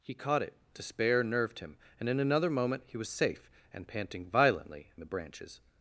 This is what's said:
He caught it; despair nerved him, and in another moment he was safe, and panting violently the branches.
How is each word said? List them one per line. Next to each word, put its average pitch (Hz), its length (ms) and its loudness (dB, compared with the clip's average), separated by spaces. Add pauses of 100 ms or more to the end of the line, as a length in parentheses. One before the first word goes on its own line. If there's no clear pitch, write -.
He 131 120 -8
caught 139 260 0
it; 87 140 -6 (180)
despair 120 500 2
nerved 117 360 0
him, 78 180 -12 (220)
and 117 100 -2
in 131 100 2
another 147 300 2
moment 127 380 0
he - 100 -10
was 113 100 -4
safe, - 440 -2 (200)
and 95 160 -12
panting 90 440 -8
violently 95 680 2
the 82 60 -12
branches. 80 560 -8 (200)